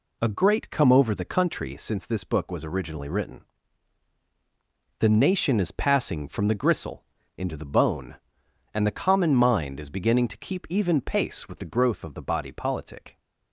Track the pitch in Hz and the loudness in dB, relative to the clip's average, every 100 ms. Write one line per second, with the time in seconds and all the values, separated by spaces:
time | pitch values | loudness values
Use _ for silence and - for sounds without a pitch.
0 | _ _ 117 101 196 214 - - 139 131 | _ _ -4 2 2 2 -2 2 6 8
1 | 113 101 - - 180 - 67 - - 101 | 6 0 0 0 0 -2 -8 -6 -4 -4
2 | - 113 - 107 - 85 78 92 80 78 | -2 -4 0 -2 0 -6 -2 -2 -4 -6
3 | 71 95 - 60 _ _ _ _ _ _ | -4 -4 -4 -10 _ _ _ _ _ _
4 | _ _ _ _ _ _ _ _ _ _ | _ _ _ _ _ _ _ _ _ _
5 | 110 107 147 196 - 117 87 - 143 139 | 4 4 4 2 2 0 0 -2 0 0
6 | - 78 73 - 104 110 151 160 - - | 0 -6 -6 -2 0 2 0 0 -4 -10
7 | _ _ _ - 92 76 73 110 135 76 | _ _ _ -6 -6 -4 0 2 2 0
8 | 64 - _ _ _ _ _ 107 104 - | -8 -18 _ _ _ _ _ -2 -2 0
9 | - 196 170 131 123 101 71 69 73 92 | 0 2 4 4 4 2 -2 -8 -8 -2
10 | 98 123 120 - - 180 - 190 175 160 | 2 2 0 -6 -10 -10 -4 -2 2 0
11 | - - 82 - - 90 85 113 127 104 | 0 -2 -2 -6 -10 -10 -4 0 0 0
12 | 82 71 71 82 69 - 131 113 - - | -8 -8 -4 -4 -4 -8 -6 -6 -8 -18
13 | - _ _ _ _ | -20 _ _ _ _